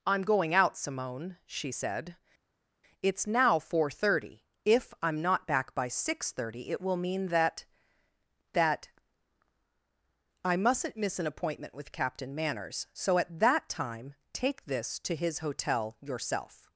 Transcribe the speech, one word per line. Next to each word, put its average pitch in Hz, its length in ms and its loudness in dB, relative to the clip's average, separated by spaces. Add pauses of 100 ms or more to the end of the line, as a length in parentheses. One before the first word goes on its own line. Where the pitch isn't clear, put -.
"I'm 196 180 2
going 175 300 4
out, 190 220 6
Simone," 135 680 -6
she - 260 -6
said. 123 480 -6 (840)
"It's 190 240 0
now 220 320 4
four 151 320 0
thirty. 165 540 0 (200)
If 233 280 4 (100)
I'm 156 180 0
not 180 260 0
back 135 280 0
by 127 140 -2
six - 440 -4
thirty 117 380 -6
it 165 100 -2
will 185 160 0
mean 185 320 -2
that 165 360 2 (880)
that 160 360 2 (1600)
I 180 100 2
mustn't 240 400 2
miss 208 240 -2
an 165 80 0
appointment 151 480 -4
with 143 160 -12
Captain 135 420 -4
Manners; 139 600 -4
so 180 260 2
at 165 220 -2
that 262 280 4
time 123 460 -6 (160)
take - 340 -4
this 127 360 -4
to 175 160 -4
his 165 220 -2
hotel 127 600 -2
yourself. 127 640 -6 (100)